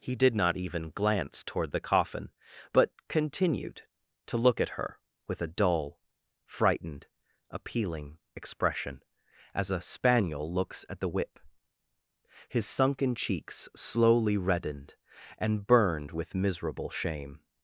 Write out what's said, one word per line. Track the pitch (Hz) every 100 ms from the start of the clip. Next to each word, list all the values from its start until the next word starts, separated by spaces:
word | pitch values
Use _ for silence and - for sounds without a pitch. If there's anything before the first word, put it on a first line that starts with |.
He | -
did | 123 131
not | 110 87 85
even | 90 85 80
glance | - 107 104 71 -
toward | - 92 80
the | 82
coffin, | - 95 85 - 82 _ - - -
but | - - _ _
continued | 160 151 - 180 113 - - _ _ _ _ -
to | 120
look | 123 117
at | 87
her | - - - _ _ -
with | 90
a | 82
dull, | 82 95 85 73 - _ _ _ _ _
frightened, | - 104 90 85 76 - _ _ _ _
appealing | - - 120 98 80 73 78 _
expression, | - - - 87 - - 67 _ _ _ _ -
as | - 92
a | 90
spaniel | - - 123 123 92 73 78
looks | 90 92 - -
at | 92
the | 92
whip. | 92 - - - _ _ _ _ _ _ _ _ - -
His | 123 -
sunken | - 135 135 131
cheeks | 120 - 92 - - - -
slowly | - 120 113 117 107 104
reddened | 92 87 78 71 69 - _ - - -
and | 110 107 101
burned | 120 98 78 73
with | 82 82
miserable | 95 98 87 82 73 73
shame. | - 87 76 69 69 _ _